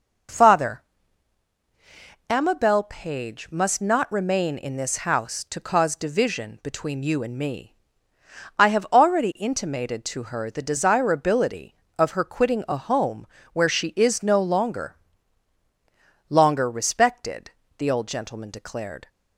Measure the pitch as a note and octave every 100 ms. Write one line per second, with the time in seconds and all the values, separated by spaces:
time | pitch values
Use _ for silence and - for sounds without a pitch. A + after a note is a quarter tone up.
0 | _ _ - - A#3 F3+ B2 A2+ _ _
1 | _ _ _ _ _ _ _ _ _ -
2 | - _ - A#3+ D#4+ E4+ A3 G#3 G#3 -
3 | E3+ C#3 A#2 A2+ - E3 F#3+ - G3+ A#3+
4 | C4+ G#3 F#3 F#3+ E3+ C#3+ C#3 C3+ C3 -
5 | F3 C#3+ A2+ - - E3+ - F3+ D#3+ D3
6 | D#3 D#3 A#3+ F3 G#2+ A2 C#3 - D#3 C3+
7 | C#3 D3+ A#2 B2 D3 B2 - _ _ _
8 | _ _ _ - - - G#3 G#3+ G3 A#3+
9 | D#4+ F4+ A3 - G#3+ C4+ - C#3 A#2+ A#2
10 | - C3+ A2+ A#2 A2+ D3+ C#3 C#3+ F#3 A#3
11 | B3 D#3 F3+ A3+ E3 F2+ C2 _ _ -
12 | D#3+ F#3 - - B3 A#3 - C#3 - C4
13 | D3 A2 A2+ - - E3+ E3 - E3 -
14 | A#3 A3 G#3 G3+ F#3 F3+ A#3 C#3+ D2 _
15 | _ _ _ _ _ _ _ _ _ _
16 | _ _ _ D#3 D3+ C#3+ B2 A#2 - -
17 | A#3+ B3 - B1+ - _ _ _ C#3+ B2
18 | G#2+ B2+ A2 A2 G#2+ G#2 - B2 G2+ C#2
19 | - _ _